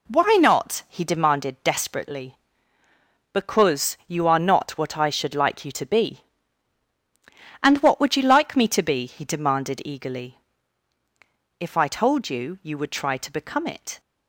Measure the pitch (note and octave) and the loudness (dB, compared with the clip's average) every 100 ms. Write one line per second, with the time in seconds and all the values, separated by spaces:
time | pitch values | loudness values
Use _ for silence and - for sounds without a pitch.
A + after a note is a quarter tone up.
0 | _ B3+ G4 G#4+ C4 D3 - - - - | _ 2 4 6 6 4 0 -10 -10 -8
1 | E3 E3 D#3 C#3+ C#3 C3 E3+ C#3+ - D3+ | -4 0 2 0 -2 -2 -2 -2 -6 -8
2 | A#2 C#3+ C3 _ _ _ _ _ _ _ | -10 -12 -14 _ _ _ _ _ _ _
3 | _ _ _ G3 - A3 G3 C#3+ - - | _ _ _ -6 -2 4 4 2 -4 -8
4 | _ E3+ E3+ D#3+ F3 F#3 - - D#3 D#3 | _ -2 2 2 4 2 0 -6 -6 -2
5 | D3+ - C#3+ C#3+ C#3+ - C#3+ - C#3 A3 | -2 -2 -4 0 -2 -2 -12 -10 -2 0
6 | F#3+ - _ _ _ _ _ _ _ _ | 0 -6 _ _ _ _ _ _ _ _
7 | _ _ _ _ - - C#4 C#4+ D4+ - | _ _ _ _ -20 0 2 6 4 4
8 | C#4 - C4 C4 D#4 C4+ A3 - E3 C3+ | 0 2 4 4 4 0 2 0 0 -4
9 | B2 - D3 D3 D3 C3+ C3+ C3 - C#3 | -6 -12 -8 -4 0 -2 -4 -8 -10 -10
10 | C3+ B2+ B2 _ _ _ _ _ _ _ | -10 -10 -12 _ _ _ _ _ _ _
11 | _ _ _ _ _ _ F3 E3+ D3 - | _ _ _ _ _ _ -4 0 0 2
12 | A#3+ C#4+ - B2+ B2+ F#3+ D#3 D3 C#3+ - | 0 0 -4 -8 -8 -12 -10 -8 -6 -4
13 | C#3 C3 - D#3 - D4 E4+ - - - | -4 -6 -6 -10 -6 -6 -6 -10 -14 -16
14 | _ _ | _ _